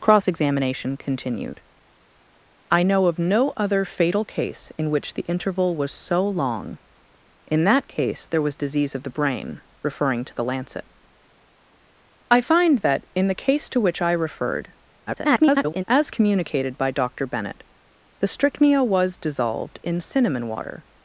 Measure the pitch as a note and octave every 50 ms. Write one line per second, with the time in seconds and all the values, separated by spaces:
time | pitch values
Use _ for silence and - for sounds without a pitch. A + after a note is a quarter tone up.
0 | - - G#3+ G#3 - - E3+ - D#3 C#3+ C#3+ C#3 C3+ B2+ C3 - - C3+ C3+ -
1 | - - C3+ B2+ - C3 A#2+ G2 B1 - - - _ _ _ _ _ _ _ _
2 | _ _ _ _ _ _ _ _ _ _ _ _ _ _ E3+ F3 F3 F#3+ G3 G3
3 | F#3+ F3 E3 E3+ E3+ F3 G3 A3+ C4 D4 - - G#3 G3 G3+ G3 F#3+ - - -
4 | E3+ E3+ F#3 G3+ A3 - - - B2 F#2 - - - - - - D#3 D3+ D3+ C#3+
5 | - - - - - - F3 F3 - G3 F3 F#3 F#3 F3+ E3+ D3+ C#3+ C#3+ - -
6 | - - F3 F3 G3 G3+ G3 F3+ C#3 B2+ A#2 G2+ D#2+ - - - _ _ _ _
7 | _ _ _ _ _ _ _ _ _ - D#3 D#3 D#3+ F#3+ A#3 C#4 - - - -
8 | C3+ A2+ - - - - - D#3+ D3 D3 C#3+ - D3+ C#3 C#3+ D3 C#3+ C#3 - C3+
9 | - C#3 - - D3 C#3+ C3 G#2 A#1+ C#2 D#2 C#3+ - _ _ _ - D3 - -
10 | D3 C3+ B2 A#2+ B2+ - - - A#2 B2 C3 C3 B2+ - - - - _ _ _
11 | _ _ _ _ _ _ _ _ _ _ _ _ _ _ _ _ _ _ _ _
12 | _ _ _ _ _ _ A#3+ B3 A#3 - D#4 F4 F4+ E4+ D4+ A3 - C#3+ C3+ C#3
13 | - _ _ F#3 F#3+ F#3+ F#3+ - - - C#4 D4 - - - B3+ G#3+ F#3 E3+ -
14 | F3 E3+ F3 E3 E3 D#3 - - B2+ A#2 C#2+ C#2+ - - - _ _ _ _ _
15 | _ - - - - D4+ B3 - D#4 D4+ C#4+ C#4 B3+ - - F#3+ F#3 - B3 C#4
16 | D4+ - - - G#3+ G#3 G3+ F#3+ E3 - - C3+ C3 C3+ B2+ - C3 C3+ C3+ -
17 | B2+ B2 _ - C#3 B2+ - A#2 G2+ G2+ G#2 - - _ _ _ _ _ _ _
18 | _ _ _ _ - G3 - - - C#4+ - - D4 C#4+ C#4+ C#4 C4 A3+ G3 F#3
19 | F#3 F#3 F3+ - - D#3 C#3 - A#2+ A#2 A2 - - D#3 _ - - F3 E3+ F3
20 | - - - C#4 B3 F#3+ C3+ B2 A#2+ A2+ A2 - - - - - - _ _ _